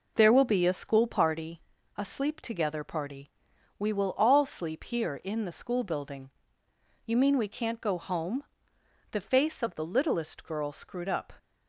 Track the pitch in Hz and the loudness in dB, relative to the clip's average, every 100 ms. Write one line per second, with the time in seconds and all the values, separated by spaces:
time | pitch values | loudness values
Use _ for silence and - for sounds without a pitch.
0 | _ - 214 247 254 196 175 185 - 220 | _ 4 6 6 4 2 2 0 0 2
1 | 233 - 160 156 160 165 _ _ _ - | 2 2 0 0 -8 -14 _ _ _ -8
2 | 202 - 285 302 - 180 151 151 147 165 | -8 -2 -4 -4 -8 -2 -2 -2 -6 -6
3 | 143 139 139 _ _ _ _ _ 214 196 | -6 -12 -16 _ _ _ _ _ -2 0
4 | 196 - 220 285 285 - 165 160 - 240 | -2 2 6 6 4 -4 -6 -6 -6 -2
5 | 196 139 185 220 202 - - 247 214 151 | -2 -4 -4 -4 -4 -6 -4 -2 0 -4
6 | 139 139 135 _ _ _ _ _ _ _ | -4 -10 -12 _ _ _ _ _ _ _
7 | - 233 277 277 208 - 226 226 220 180 | -2 2 4 4 0 -2 -4 -2 -2 -2
8 | - 175 170 254 - _ _ _ _ _ | -2 -2 -2 -4 -6 _ _ _ _ _
9 | _ 208 - 262 302 - 214 - 160 214 | _ -6 2 2 2 -2 -4 -4 0 0
10 | 311 185 151 - - 156 147 - - 180 | 2 0 -2 -10 -6 -4 -4 -6 -10 -6
11 | 175 160 - - _ _ | -2 -4 -4 -20 _ _